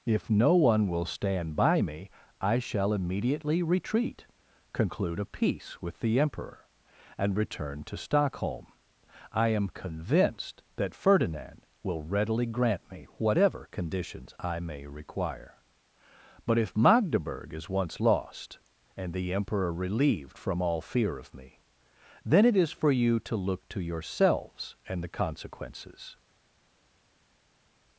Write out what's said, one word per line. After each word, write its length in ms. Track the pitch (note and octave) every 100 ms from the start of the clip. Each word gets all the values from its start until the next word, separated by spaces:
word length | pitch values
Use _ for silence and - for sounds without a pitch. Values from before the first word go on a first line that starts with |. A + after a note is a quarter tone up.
If 260 | - G#2+ -
no 240 | G#2 B2+
one 320 | F3+ C#3+ A2 G2+
will 180 | E2+
stand 500 | E2+ - G2 F#2+ E2
by 260 | D2+ B2+ F3
me, 280 | F2+ D#2 G2+ - _ _
I 160 | G2 B2
shall 340 | - G#2 G2+
immediately 680 | G#2 F2+ F#2+ A#2 D3+ D3 E3+
retreat, 640 | E3 F3+ - A3+ A3+ - - _ _ _ _
conclude 460 | - G2+ - F2+ E2+
a 60 |
peace 540 | G2+ - G#3+ F2+ - -
with 200 | F2+ -
the 200 | A2+ A#2
Emperor, 480 | D3 - - - _ _ _ - - -
and 180 | G2+ G2
return 460 | G#2+ - D2 C#2+
to 140 | - G2+
Stockholm. 720 | - D3 D3 - E2+ B1 - _ _ _ _ - -
I 180 | A2 A2+
am 200 | G#2+ G2+
convinced 960 | - F2+ D#2+ F2 D#3+ F3+ - - - _ -
that 180 | G2
Ferdinand 720 | - F#3+ G3 G#2 D#2 B1+ - _ _
will 180 | F#2+ E2
readily 460 | D#2 G2+ G#2+ A2+ A#2+
grant 420 | A#2 B2 G2 _
me 160 | F2 D2 -
whatever 500 | G#2+ A2 F#3+ - -
conditions 640 | - E2+ F#2+ F2 C2 B1+ -
I 200 | F2 E2+
may 280 | E2+ D2 C#2+
require. 720 | D2 D2 - E2+ B1+ B1 - _ _ _ _ _ - - - -
But 100 | A#2
if 180 | G#2+
Magdeburg 800 | G#2+ C#3 A#3 F#3+ A2 D2+ C2+ D2+
is 160 | D#2+ D#2+
once 300 | F#2+ F2 -
lost, 580 | A2+ F2 - - - - _ _ _
and 180 | - F2+
the 200 | F2 F2+
Emperor 400 | F#2+ G2+ G#2 F2+
relieved 640 | E2+ F#2 A2 D3 F#2 C2+ -
from 240 | - F2
all 200 | F2 E2+
fear 380 | - B2 G#2 C2+
of 160 | C2+
me, 240 | C2+ C2 _ _ _ _ _ - -
then 200 | A2 D#3+
it 100 | A#3
is 160 | G3+ E3
for 220 | - D3+
you 260 | C3 A#2+ A#2
to 140 | -
look 320 | G#2+ F#2 F#2 _
to 140 | G2+
yourselves 960 | F2 E2 - - G3 G2 - - - - -
and 160 | F#2
the 60 | E2+
consequences." 1040 | - F2 D#2 D#2+ - B1+ - - - - - _ _ _ _ _ _ _ _ _ _ _ _ _ _ _ _ _